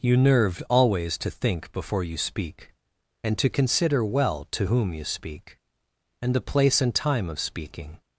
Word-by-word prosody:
You 125 0 +4
nerved 125 -9 +4
always 105 -10 +3
to - - -3
think 85 -4 -4
before 95 -3 -3
you 80 -1 -7
speak, 70 - -5 0.5
and 110 -1 -1
to 135 - +2
consider 140 0 +2
well 110 - -1
to 100 -3 -2
whom 105 -4 0
you 80 -1 -8
speak, 75 0 -8 0.6
and 125 +1 0
the 130 - +2
place 140 0 +3
and 125 -3 0
time 130 - +1
of 80 -2 -8
speaking. 75 0 -7
110 Hz, 170 wpm, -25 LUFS, 85-130 Hz, 0.6 s, You